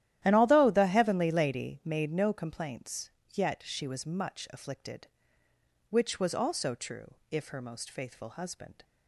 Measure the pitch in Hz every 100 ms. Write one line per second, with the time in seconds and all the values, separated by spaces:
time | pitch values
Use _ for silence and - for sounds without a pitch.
0 | _ _ 202 208 233 302 269 190 196 208
1 | 220 185 165 165 147 127 120 139 160 156
2 | 151 170 208 208 165 - 156 117 - -
3 | - _ _ - 175 - - - 139 131
4 | 151 180 180 - - 131 - 135 - 120
5 | - _ _ _ _ _ _ _ _ 220
6 | 226 - 175 - 269 349 139 120 - 113
7 | 107 _ _ 156 - 139 123 117 - -
8 | 127 - 113 135 180 - 85 - - _